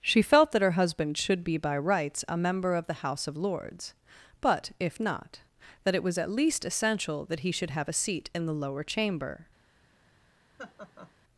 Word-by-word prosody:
She 225 -2 +6
felt 300 +6 +8
that 225 -4 +3
her 190 - +6
husband 165 -4 0
should 190 0 +1
be 165 -2 -1
by 150 -2 -2
rights 150 -2 0
a 170 - -3
member 180 +1 0
of 170 -1 -2
the 170 -5 -6
House 140 +3 -3
of 150 -1 -7
Lords; 195 +5 -5 0.5
but, - - +2
if - - -3
not, - - -4 0.4
that 190 -1 +3
it - - +1
was 180 -1 -1
at 170 +2 -2
least 290 +7 +2
essential 180 -4 0
that 165 -1 -5
he 180 - -1
should 175 0 -3
have 145 0 -4
a 170 - -5
seat 180 +1 -1
in 170 -1 -3
the 155 - -2
lower 140 -1 -5
chamber. 185 -5 -3
170 Hz, 185 wpm, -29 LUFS, 155-195 Hz, 0.5 s, felt